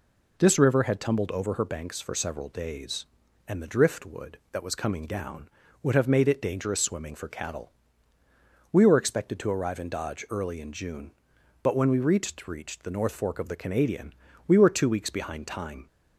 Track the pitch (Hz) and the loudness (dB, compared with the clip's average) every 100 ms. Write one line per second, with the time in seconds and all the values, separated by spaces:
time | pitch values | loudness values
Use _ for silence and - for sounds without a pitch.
0 | _ _ _ _ 185 170 139 131 120 101 | _ _ _ _ 4 8 6 6 0 -2
1 | - 110 101 92 98 98 90 80 87 - | 0 0 0 -4 -4 -4 -4 -4 -8 -10
2 | - - 90 76 71 - 82 71 65 - | -6 -4 -4 -6 -8 -8 -8 -8 -10 -10
3 | - _ _ _ - 95 82 110 165 - | -12 _ _ _ -10 -8 -4 4 4 2
4 | - 90 - - _ 98 90 - 113 90 | -14 -14 -14 -18 _ -10 -8 -4 -2 -4
5 | 78 104 67 73 73 _ _ _ 147 143 | -6 -8 -8 -12 -18 _ _ _ 2 2
6 | 120 135 135 139 95 92 104 98 - 85 | 4 4 4 2 -4 -6 -4 -2 -2 -4
7 | 78 78 - - 82 76 - _ _ _ | -12 -12 -12 -10 -10 -10 -14 _ _ _
8 | _ _ _ _ _ _ _ 175 220 147 | _ _ _ _ _ _ _ 6 8 8
9 | - 110 - 101 107 95 90 90 87 85 | 4 -6 -6 -4 -2 -2 -4 -6 -6 -6
10 | 80 71 - 104 92 82 76 76 92 76 | -6 -10 -8 -6 -4 -6 -12 -10 -8 -8
11 | 73 _ _ _ _ _ 131 123 135 127 | -14 _ _ _ _ _ 0 4 4 4
12 | 135 196 - - - 78 78 - - 95 | 4 2 0 -10 -10 -10 -10 -12 -8 -2
13 | 113 - 98 87 87 85 101 98 139 85 | -2 -2 -4 -4 -6 -6 -2 0 0 -2
14 | - _ _ - - 196 190 - 135 107 | -10 _ _ -16 4 8 8 6 0 0
15 | - 98 - 80 80 - 80 69 67 _ | -2 -6 -8 -10 -10 -10 -10 -12 -18 _
16 | _ | _